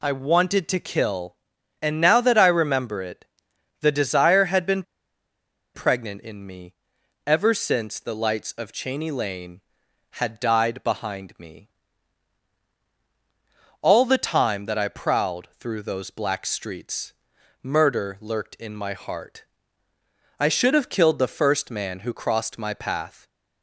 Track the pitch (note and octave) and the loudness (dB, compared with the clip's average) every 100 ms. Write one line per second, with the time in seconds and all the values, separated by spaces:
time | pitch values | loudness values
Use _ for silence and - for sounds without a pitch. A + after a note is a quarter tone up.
0 | D3 C3+ C3+ E3+ F3+ G3 E3 F#3 - E3 | -4 -4 2 4 4 0 0 -6 -2 0
1 | A#2 F#2+ F2+ _ _ _ _ _ D3+ D#3 | 0 -2 -8 _ _ _ _ _ -4 2
2 | E3+ A#3 A#3+ A3 F#3 E3+ D#3 C3+ B2 G2+ | 4 6 4 6 6 4 2 0 -2 -6
3 | F#2 F2 _ _ _ _ _ _ D3+ C#3+ | -6 -12 _ _ _ _ _ _ 0 0
4 | C#3 C#3+ D3+ F#3+ F3+ F#3 F3 F#3+ F3+ _ | 0 4 4 4 2 0 0 -4 -6 _
5 | _ _ _ _ _ _ _ - - B2 | _ _ _ _ _ _ _ -2 0 0
6 | A2+ G2+ A2 G#2 G2 F#2 F2+ _ _ _ | -4 -10 -12 -14 -12 -14 -16 _ _ _
7 | _ _ - D#3+ G#3 A3 - B2+ A2 - | _ _ 0 2 2 0 0 -2 -2 -10
8 | - A2 A2 A2 - - A2 - C3 C#3 | -10 -2 -2 -2 -6 -12 -12 -8 -8 -6
9 | D#3+ C3+ G#2 F#2 F2+ F2+ _ _ _ _ | -6 -4 -4 -6 -10 -16 _ _ _ _
10 | _ - A#2+ A2 A#2 A2+ A#2 A2+ A#2+ G#2 | _ -4 -4 -2 2 2 2 -2 -4 -4
11 | A2 G2 G2 - E2 D#2+ G2+ _ _ _ | -6 -8 -12 -18 -18 -18 _ _ _ _
12 | _ _ _ _ _ _ _ _ _ _ | _ _ _ _ _ _ _ _ _ _
13 | _ _ _ _ _ _ _ _ D#3 G#3+ | _ _ _ _ _ _ _ _ 6 6
14 | A#3+ C4 - D#3+ A#2+ G2+ G2+ G#2+ G2+ - | 6 2 2 2 2 0 -4 -2 -2 -2
15 | - B2 G2 F2 - _ A#2+ A2 G#2 F#2+ | 0 0 0 -4 -12 _ -6 -6 -4 -6
16 | F#2+ - G2+ F#2+ - - A2+ F2+ - - | -6 -6 -4 -4 -4 -8 -8 -10 -10 -12
17 | - _ _ _ _ _ C3 D3+ D3+ A#2+ | -12 _ _ _ _ _ -2 4 4 2
18 | G2+ G2 G#2+ A2 - - A2+ G#2 G2+ G2 | -4 -8 -4 -4 -4 -12 -12 -8 -8 -8
19 | - F2 F#2 - _ _ _ _ _ _ | -8 -8 -10 -20 _ _ _ _ _ _
20 | _ _ _ _ D3+ - B3+ D4 - - | _ _ _ _ 0 2 4 4 0 4
21 | D#3+ C#3 C3 - C#3+ C#3+ - A2 F#2+ F#2 | 4 4 -2 2 2 2 -2 -6 -6 -6
22 | A2+ A2+ - A2+ - - G#2+ G#2 - F2 | -8 -4 -2 -2 -2 -8 -6 -6 -4 -6
23 | E2 - _ _ _ _ | -6 -16 _ _ _ _